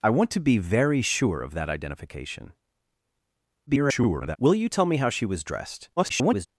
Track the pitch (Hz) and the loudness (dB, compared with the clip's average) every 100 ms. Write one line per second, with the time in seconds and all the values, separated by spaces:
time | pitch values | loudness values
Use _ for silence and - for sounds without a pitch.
0 | 110 127 233 196 143 117 87 110 143 143 | 4 4 2 2 2 2 2 2 2 2
1 | 113 - 117 76 64 80 76 78 73 69 | 0 0 0 0 -6 -6 -4 -4 -6 -10
2 | - 69 64 - - - _ _ _ _ | -12 -12 -10 -12 -16 -20 _ _ _ _
3 | _ _ _ _ _ _ - 139 143 - | _ _ _ _ _ _ 0 2 2 2
4 | 117 76 67 78 135 214 233 - 180 156 | 2 2 -4 2 2 2 0 0 0 2
5 | 127 - 104 90 76 80 - - - - | 0 -2 -4 -4 -6 -10 -10 -16 -6 -2
6 | 185 - 151 208 - | -2 0 0 0 -4